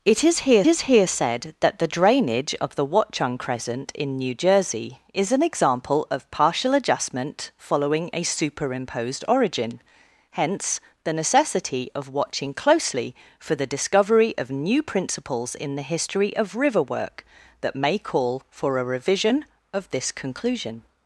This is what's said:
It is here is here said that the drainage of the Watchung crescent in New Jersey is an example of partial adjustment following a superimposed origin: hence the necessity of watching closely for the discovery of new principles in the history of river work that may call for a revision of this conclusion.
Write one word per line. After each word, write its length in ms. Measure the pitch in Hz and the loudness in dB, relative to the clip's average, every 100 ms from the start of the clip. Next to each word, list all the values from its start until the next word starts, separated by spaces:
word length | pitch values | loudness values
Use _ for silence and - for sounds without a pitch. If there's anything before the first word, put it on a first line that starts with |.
It 200 | - 220 | 4 4
is 160 | 320 339 | 4 2
here 260 | 269 226 | 4 6
is 160 | 294 339 | 6 2
here 260 | - 240 180 | 4 4 4
said 480 | - 131 120 160 - | 0 -2 -2 -8 0
that 180 | 165 - | 0 2
the 80 | 165 | -2
drainage 640 | 170 190 269 160 117 147 | 4 4 6 2 0 -2
of 200 | - 139 | -6 -4
the 100 | - | -2
Watchung 540 | 143 190 - - 135 123 | 0 0 0 -2 -4 -2
crescent 540 | - 120 123 123 139 | -4 -4 -4 -6 -8
in 220 | - 143 131 | -6 -4 -2
New 180 | 127 | -4
Jersey 640 | 120 175 196 185 110 113 127 _ | 0 4 4 2 -6 -8 -14 _
is 180 | - 196 | -4 0
an 100 | 269 | 2
example 640 | 285 - 156 123 - 143 - | 2 2 2 2 0 0 0
of 180 | 135 _ | -6 _
partial 440 | - 151 165 262 | 2 2 2 0
adjustment 800 | 277 233 123 - 131 135 - - _ | 2 2 0 0 -4 -6 -8 -16 _
following 540 | - 151 143 156 170 | -2 0 2 0 -2
a 120 | 170 | -6
superimposed 1000 | 175 - 151 - 143 127 131 127 120 135 - | -4 -2 -4 -2 -4 -4 -6 -6 -6 -6 0
origin: 520 | 269 214 - 117 117 _ _ _ _ _ | 2 2 0 -6 -6 _ _ _ _ _
hence 500 | - 156 196 - - _ _ | -2 -2 -2 -4 -6 _ _
the 80 | - | -4
necessity 800 | 160 156 254 311 190 - 131 127 | -4 2 2 2 -4 -4 -6 -6
of 140 | - 135 | -8 -6
watching 440 | 135 - - 139 | -4 -4 -4 -8
closely 600 | 143 285 320 - 127 120 - - _ | -2 4 4 2 -4 -6 -10 -20 _
for 160 | - | -4
the 160 | 143 135 | -4 -2
discovery 680 | 139 - 196 202 226 226 - | -4 2 2 6 4 4 0
of 140 | 131 | -6
new 320 | 135 160 269 | -4 0 -2
principles 720 | 302 196 170 - - 123 123 | 0 -4 -4 -8 -6 -6 -6
in 220 | - 143 139 | -8 -6 -6
the 120 | 135 | -6
history 460 | 165 - 196 202 | -6 -4 -2 -2
of 220 | - 202 220 | -2 -4 -2
river 260 | 285 208 | 0 2
work 420 | 135 120 95 - _ - - _ | 0 -4 -6 -10 _ -20 -20 _
that 160 | - 135 | -6 -2
may 240 | 143 202 | -2 -2
call 420 | - 156 123 127 _ | -2 -2 0 -4 _
for 300 | - 143 131 | -6 -2 -2
a 40 | |
revision 640 | 127 127 151 190 220 269 - _ _ | -2 -2 0 2 2 0 -2 _ _
of 200 | 196 185 | -8 -4
this 200 | 175 - | -6 -6
conclusion. 680 | - 135 127 233 247 113 113 _ _ | -8 -10 -4 -4 -4 -6 -12 _ _